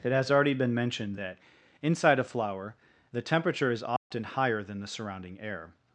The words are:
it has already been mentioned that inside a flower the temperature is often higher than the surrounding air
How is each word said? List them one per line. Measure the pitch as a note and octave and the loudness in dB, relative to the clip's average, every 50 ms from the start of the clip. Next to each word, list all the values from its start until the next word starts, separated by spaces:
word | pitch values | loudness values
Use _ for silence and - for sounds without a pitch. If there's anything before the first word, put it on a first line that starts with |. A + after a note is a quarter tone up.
| - | 0
it | B2 | 2
has | C3 C3+ C3 B2+ | 2 2 4 6
already | C#3 C#3+ C#3+ C#3+ C#3 | 6 6 6 4 2
been | C3 C3 A#2+ A#2 | 2 2 2 2
mentioned | A#2+ A#2+ A#2+ - - A2+ G2+ G2+ | 0 0 -2 -4 -4 -6 -6 -6
that | G2 G2 F#2 F#2 _ - - - - _ _ _ _ | -6 -8 -8 -10 _ -20 -20 -20 -20 _ _ _ _
inside | - D#3 E3 - - D#3+ C#3 C3 | 0 0 0 4 6 6 6 6
a | A#2+ | 2
flower | - - B2 A2 G#2 G2 F#2+ F#2+ G#2+ A2+ _ _ _ _ _ _ _ | -2 -2 -2 -2 -2 -4 -6 -8 -10 -12 _ _ _ _ _ _ _
the | - A#2+ | -6 -6
temperature | A#2 - D#3+ E3 E3 F3+ D3+ - C#3+ B2+ | 0 2 2 2 2 0 0 2 0 0
is | A#2+ A2 | 0 -2
often | - A#2 A#2+ - _ _ - A#2+ G#2+ | -2 -2 -4 -4 _ _ -8 -8 -8
higher | - - C3+ C3 B2+ A2+ G#2+ | -6 -2 0 2 2 0 -2
than | G2+ F#2+ G#2 G2+ | -4 -6 -8 -8
the | G2+ | -8
surrounding | G2 - - A2+ G2+ F#2+ F#2 F2+ F2+ F#2 G2 | -8 -10 -8 -8 -8 -8 -10 -12 -14 -14 -12
air | G#2+ G#2+ G2+ E2+ D#2+ E2+ - _ _ _ | -10 -8 -8 -10 -10 -16 -20 _ _ _